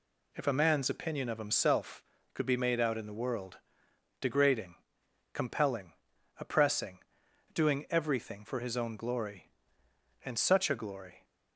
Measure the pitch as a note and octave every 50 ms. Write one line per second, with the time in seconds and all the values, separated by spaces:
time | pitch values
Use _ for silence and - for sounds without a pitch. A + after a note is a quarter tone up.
0 | _ _ _ _ _ _ _ - - C#3+ B2+ C#3 D#3 E3 D#3 C#3+ C3 - C3 -
1 | - E3 D#3 C#3+ C3 A#2+ A2+ G#2+ A2 G#2 - - - D3+ C#3 A2+ G2 - - -
2 | _ _ _ _ _ _ _ - B2 A#2+ B2+ B2 B2+ B2 B2 A#2 A#2 A2+ A2+ A2+
3 | G#2+ G#2+ G#2 A2 A#2+ B2+ A#2+ G#2 F#2+ F#2+ - - _ _ _ _ _ _ _ _
4 | _ _ _ _ - B2+ - C#3 C#3+ C#3+ C3 A2+ F#2+ F2+ E2+ _ _ _ _ _
5 | _ _ _ _ _ _ _ - C3 A#2 - - D3+ C#3 B2 G#2 F#2+ E2+ _ _
6 | _ _ _ _ _ _ _ - - _ - E3 D3 C#3+ - - A#2 G2 F#2 -
7 | _ _ _ _ _ _ _ _ _ _ _ - D#3 D3+ C#3+ C#3 - - E3+ E3
8 | D3+ D#3 C#3+ A#2 - - G#2 G#2 G#2 - - A#2+ A#2+ B2 A2+ B2 A#2 A#2 A2 G#2
9 | A2 A#2 B2 B2 A2 G#2 G2+ F#2+ - _ _ _ _ _ _ _ _ _ _ _
10 | _ _ _ _ - C3 A#2+ - - - F#3 F#3+ - - C#3 A2 A2+ G2+ G2 G2
11 | F#2+ F2+ - - _ _ _ _ _ _ _